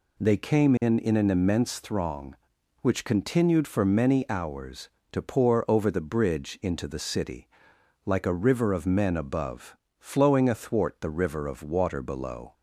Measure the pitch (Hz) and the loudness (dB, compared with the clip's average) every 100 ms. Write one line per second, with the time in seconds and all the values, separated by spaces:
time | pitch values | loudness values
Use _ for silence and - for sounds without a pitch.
0 | _ _ 104 104 - 151 147 123 117 113 | _ _ 0 0 2 4 6 4 4 2
1 | 110 110 101 92 92 107 120 - - 104 | 2 2 4 4 4 2 0 -6 -6 -4
2 | 85 71 69 - _ _ _ _ 127 117 | -2 -6 -12 -18 _ _ _ _ -2 -2
3 | - 107 - 170 170 165 143 - 98 101 | 0 -2 0 2 4 2 0 0 2 4
4 | 127 135 127 98 82 69 65 65 - _ | 4 2 0 -4 -4 -8 -12 -14 -18 _
5 | _ 92 - 139 123 117 - 110 104 87 | _ -8 -2 2 4 2 2 2 2 -2
6 | 78 113 104 78 69 - 98 85 80 76 | -4 0 0 0 -6 -8 -4 -4 -6 -8
7 | - 101 78 62 _ _ _ _ _ _ | -6 -6 -6 -10 _ _ _ _ _ _
8 | - 95 98 87 117 123 110 92 85 95 | -4 -2 -2 0 2 2 0 0 0 2
9 | 98 85 69 82 69 60 - - _ _ | 2 -2 -4 -6 -6 -10 -18 -20 _ _
10 | - 139 143 135 127 110 - 113 85 - | -8 2 4 4 2 0 -2 -2 -2 -4
11 | 85 78 90 76 73 65 76 85 87 71 | -8 -2 -2 -2 -6 -8 -4 -2 -2 -4
12 | 64 67 64 60 58 _ | -8 -8 -8 -10 -16 _